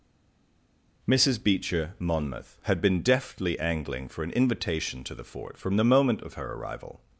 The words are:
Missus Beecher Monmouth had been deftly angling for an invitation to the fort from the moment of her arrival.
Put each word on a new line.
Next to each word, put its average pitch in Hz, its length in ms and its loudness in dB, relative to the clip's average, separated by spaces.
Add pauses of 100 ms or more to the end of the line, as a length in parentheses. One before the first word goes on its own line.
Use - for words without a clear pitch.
(1040)
Missus 127 360 4
Beecher 87 600 0
Monmouth 76 640 -2
had 95 140 2
been 92 220 4
deftly 98 580 0
angling 69 500 -2
for - 140 -6
an 82 100 -4
invitation 82 720 0
to - 100 -10
the 58 100 -12
fort - 320 -12
from 95 200 0
the 110 80 4
moment 127 360 4
of - 140 -12
her 64 180 -8
arrival. 53 480 -10 (180)